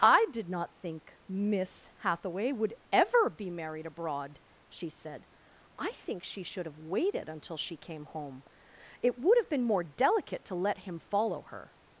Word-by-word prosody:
"I 455 - +11
did 225 -8 -5
not 175 -1 -4
think 160 -4 -9
Miss 195 -1 0
Hathaway 190 +8 0
would 220 -5 0 0.2
ever 470 -3 +7
be 195 -4 -7
married 160 -2 -6
abroad," 150 -3 -5 0.3
she - - -7
said. - - -7 0.5
"I - - -2
think 180 - -7
she 195 0 -5
should 180 0 -5
have 155 -1 -10
waited 180 - 0
until 155 +1 -8
she 165 +2 -2
came 155 -1 -10
home. 140 -4 -9 0.6
It 245 0 +3
would 400 - +7
have 470 - +4
been 285 -6 +2
more 210 -6 +3
delicate 265 - +2
to 185 - -3
let 195 +4 +1
him 180 -4 -8
follow 205 +6 0
her. - - -14
180 Hz, 170 wpm, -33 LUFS, 160-220 Hz, 0.6 s, I